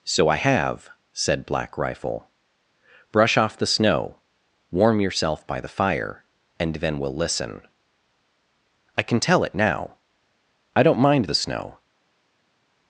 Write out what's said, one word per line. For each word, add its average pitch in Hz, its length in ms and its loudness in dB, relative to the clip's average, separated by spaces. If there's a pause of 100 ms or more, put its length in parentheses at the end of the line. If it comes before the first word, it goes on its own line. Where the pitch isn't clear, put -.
"So 82 260 2
I 76 80 2
have," 76 540 -2 (240)
said 67 320 -2
Black 64 320 -6
Rifle. 64 540 -6 (800)
"Brush 110 260 4
off 110 200 0
the 104 100 -2
snow, 80 520 0 (520)
warm 107 300 2
yourself 87 440 -2
by 65 140 -6
the 64 100 -10
fire, 67 560 -2 (340)
and 80 180 0
then 78 220 -2
we'll 69 160 -4
listen." 65 480 -4 (1300)
"I 107 60 0
can 117 160 -2
tell 156 240 0
it - 120 -6
now. 95 420 -2 (800)
I - 60 4
don't 127 180 4
mind 139 260 4
the 76 120 -4
snow. 53 440 -6 (1120)